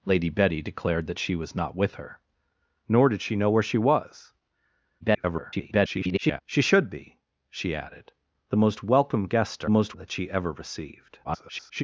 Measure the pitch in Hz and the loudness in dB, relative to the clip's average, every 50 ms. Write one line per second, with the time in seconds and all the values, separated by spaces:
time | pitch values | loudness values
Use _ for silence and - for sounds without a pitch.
0 | _ 98 95 90 85 82 87 104 101 92 85 78 76 98 - - - 87 82 82 | _ 2 2 2 2 0 2 2 2 2 2 -2 -6 -8 -12 -4 -2 0 0 0
1 | 82 82 87 - - - 92 82 80 80 - 90 85 71 - 90 101 98 - - | -2 -4 -6 -6 -4 -4 -4 -4 -4 -6 -4 -4 -4 -4 -2 -2 -2 -2 -2 -10
2 | 71 62 - _ _ _ _ _ _ _ _ _ _ _ _ _ _ - 110 120 | -14 -16 -16 _ _ _ _ _ _ _ _ _ _ _ _ _ _ 2 4 4
3 | 135 135 110 98 - - 113 101 101 104 110 110 104 - - 113 110 135 151 123 | 6 4 2 0 -4 -4 -2 2 2 4 4 2 2 2 0 2 2 2 2 2
4 | - - - - - _ _ _ _ _ _ _ _ _ _ _ _ _ _ _ | -2 -6 -20 -20 -20 _ _ _ _ _ _ _ _ _ _ _ _ _ _ _
5 | - 117 107 - - 90 82 82 - - - 98 - - - 104 98 - - 92 | 0 0 0 2 0 -4 -4 -4 -8 -6 -6 -6 -6 0 2 2 2 2 -2 -4
6 | 92 92 87 - - 156 - - _ - - 143 139 - - 196 156 95 - 69 | -2 -2 -2 0 0 -2 -2 -2 _ -2 0 0 2 4 4 2 2 0 -10 -14
7 | 65 - _ _ _ _ _ _ _ _ - - - 90 78 73 69 71 - - | -14 -18 _ _ _ _ _ _ _ _ -14 -8 -6 -4 -4 -6 -8 -12 -18 -20
8 | - - _ _ _ _ _ _ _ _ - 107 110 110 101 - - 101 123 139 | -20 -20 _ _ _ _ _ _ _ _ 2 4 4 2 2 -2 0 2 2 2
9 | 139 - - 110 98 87 - 113 107 - - - - 107 107 110 104 - - - | 2 2 -2 -2 -2 0 0 0 0 0 -4 -6 0 4 4 4 4 2 -4 -16
10 | - - - - 92 - 98 95 90 85 76 - 78 - - - 80 71 - - | -14 -10 -8 -8 -8 -4 -4 -2 -2 -2 -6 -6 -12 -12 -10 -10 -10 -12 -14 -20
11 | _ _ - - _ - - - - - - - - - - - | _ _ -20 -16 _ -10 -10 -10 -12 -16 -16 -16 -16 -14 -14 -12